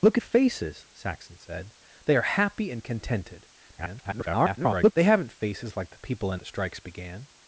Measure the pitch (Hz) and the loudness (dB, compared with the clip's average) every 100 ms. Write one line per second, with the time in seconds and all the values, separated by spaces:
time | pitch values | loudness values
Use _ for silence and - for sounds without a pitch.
0 | 214 233 - 240 262 - 80 - - - | 6 4 2 4 4 2 -8 -8 -20 -8
1 | 98 82 - 87 - 87 98 _ - - | -8 -8 -14 -20 -12 -12 -12 _ -20 -6
2 | - 135 - - 202 - 208 120 - 113 | 2 2 2 0 0 -2 -6 -6 -6 -6
3 | - 113 87 85 - _ - - 87 110 | -2 -4 -4 -16 -20 _ -20 -12 -10 -8
4 | - 104 - 95 165 98 151 95 208 - | -8 -6 -2 0 0 0 -2 4 4 6
5 | 180 214 131 - 107 101 117 98 92 - | 4 4 0 -4 -6 -4 -8 -8 -10 -12
6 | - 117 98 90 - - 92 - 90 - | -8 -4 -2 -4 -6 -6 -6 -6 -14 -12
7 | 90 92 135 _ | -12 -12 -16 _